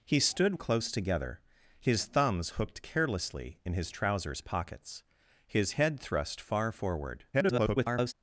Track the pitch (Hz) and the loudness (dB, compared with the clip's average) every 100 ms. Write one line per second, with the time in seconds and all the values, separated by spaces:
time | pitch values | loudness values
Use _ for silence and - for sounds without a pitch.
0 | - 147 - - 190 180 - 117 - - | 2 2 4 4 2 2 0 0 2 -2
1 | 92 85 64 - _ _ _ _ - 110 | 0 0 -2 -8 _ _ _ _ 2 2
2 | - 143 139 92 85 - 107 - - 160 | 2 2 4 2 -2 -2 -4 -6 -4 0
3 | 156 92 - 69 62 - 90 90 82 - | 0 0 -4 -8 -10 -10 -4 -2 -2 -2
4 | 101 101 85 65 - 92 85 - - - | 0 0 -2 -8 -4 -4 -4 -10 -14 -16
5 | _ _ _ _ _ 110 98 - 156 143 | _ _ _ _ _ 0 0 2 0 0
6 | - 76 73 - - 107 113 - 98 82 | -2 -2 -2 -8 -4 -2 -2 -2 -2 -2
7 | 69 62 - 135 190 123 107 107 120 120 | -4 -10 -2 0 2 2 2 2 2 0
8 | 123 - | -2 -2